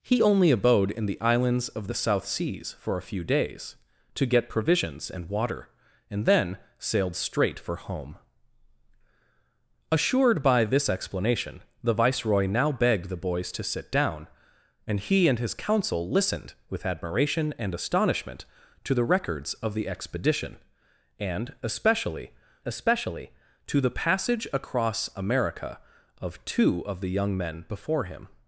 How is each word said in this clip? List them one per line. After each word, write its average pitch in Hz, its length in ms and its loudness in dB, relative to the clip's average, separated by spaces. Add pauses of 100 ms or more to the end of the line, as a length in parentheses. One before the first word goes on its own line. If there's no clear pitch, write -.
He 247 180 4
only 196 300 6
abode 104 400 4
in 110 140 -2
the 98 160 -2
islands 123 480 2
of 104 180 -6
the 95 60 -6
South 101 320 0
Seas - 480 -4
for - 240 -4
a 90 100 -8
few 92 160 -4
days, - 520 -2 (400)
to 139 100 2
get 120 240 2
provisions 107 640 -2
and 85 180 -8
water, 101 400 -2 (400)
and 104 160 -4
then 120 320 2 (200)
sailed 92 380 -2
straight - 440 -2
for - 160 -6
home." 76 420 -8 (1800)
Assured 233 480 4
by 123 220 6
this 120 240 2
explanation, 98 760 -2 (220)
the 117 100 2
viceroy 107 520 2
now 120 260 2
begged 113 380 2
the 92 80 -4
boys 90 340 -2
to - 120 -8
sit - 280 -8
down, 82 360 0 (600)
and 104 120 0
he 190 280 4
and 127 100 4
his 117 160 -4
council 92 560 0
listened 147 440 0 (160)
with 95 160 -6
admiration 113 720 -2
and 98 180 -4
astonishment - 680 -2 (400)
to 135 100 0
the 120 80 4
records 117 520 -2
of 110 180 -4
the 104 160 -2
expedition, 90 680 -4 (640)
and 98 420 -4
especially 135 680 -2 (320)
especially 113 680 -2 (360)
to 139 160 2
the 123 80 2
passage 190 600 0
across 117 640 -2
America 98 640 -2 (440)
of 90 240 -8
two 139 400 2
of 95 140 -6
the 92 100 -2
young 98 260 0
men 82 320 -6
before 143 360 -4
him. 69 240 -12 (200)